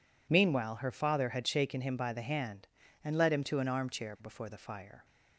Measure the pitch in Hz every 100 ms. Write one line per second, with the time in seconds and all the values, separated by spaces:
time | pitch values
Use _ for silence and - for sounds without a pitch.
0 | _ _ - 165 202 135 110 110 131 -
1 | 151 151 123 127 117 151 139 131 135 123
2 | 123 117 117 151 120 101 - _ - _
3 | 151 156 165 147 143 143 131 127 131 -
4 | 110 104 110 - 110 104 - 104 98 -
5 | - _ _